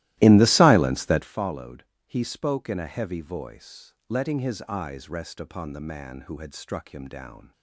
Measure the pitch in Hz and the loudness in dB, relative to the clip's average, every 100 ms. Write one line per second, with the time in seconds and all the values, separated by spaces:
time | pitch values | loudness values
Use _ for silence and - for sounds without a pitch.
0 | _ _ 110 104 113 - 165 104 67 65 | _ _ 8 10 8 6 8 8 4 -4
1 | - 78 - - 95 71 62 64 _ _ | 0 -2 -2 -8 -8 -8 -14 -20 _ _
2 | _ 127 120 - 151 139 - 92 80 - | _ -8 -8 -8 -6 -6 -6 -8 -8 -8
3 | 98 87 76 85 62 55 - - - _ | -8 -8 -8 -12 -12 -18 -20 -20 -20 _
4 | _ 113 139 147 131 107 - 101 76 69 | _ -6 -4 -4 -4 -6 -8 -8 -8 -12
5 | 76 82 82 - 76 92 78 71 78 76 | -10 -10 -10 -14 -14 -10 -10 -10 -10 -12
6 | 67 65 71 71 76 - - 87 - 73 | -14 -16 -14 -14 -14 -16 -12 -12 -12 -16
7 | 67 67 64 55 53 _ | -14 -14 -16 -20 -20 _